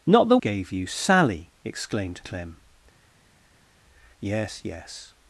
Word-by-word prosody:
"Not 230 +5 +8
the 250 - +9
gave 95 - -3
you, 95 -1 -5
Sally!" 105 - +3
exclaimed 90 -3 -6
Clem. 85 -2 -11 1.6
"Yes 105 0 -5
yes." - - -12
100 Hz, 100 wpm, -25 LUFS, -, 1.6 s, the